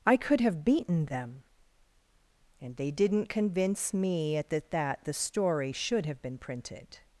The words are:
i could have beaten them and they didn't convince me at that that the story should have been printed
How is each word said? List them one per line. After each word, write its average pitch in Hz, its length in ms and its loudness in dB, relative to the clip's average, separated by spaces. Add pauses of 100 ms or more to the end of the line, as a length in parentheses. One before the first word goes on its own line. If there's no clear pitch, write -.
i 247 120 8
could 262 240 2
have 175 240 2
beaten 180 400 2
them 127 380 -8 (1160)
and 123 180 -12
they 143 140 -2
didn't 202 360 2
convince 196 680 0
me 175 440 0
at 147 120 -4
that 151 220 -2
that 147 320 -2
the 151 100 -4
story 156 580 0
should 214 340 -2
have 147 160 -6
been 127 160 -8
printed - 640 -12 (200)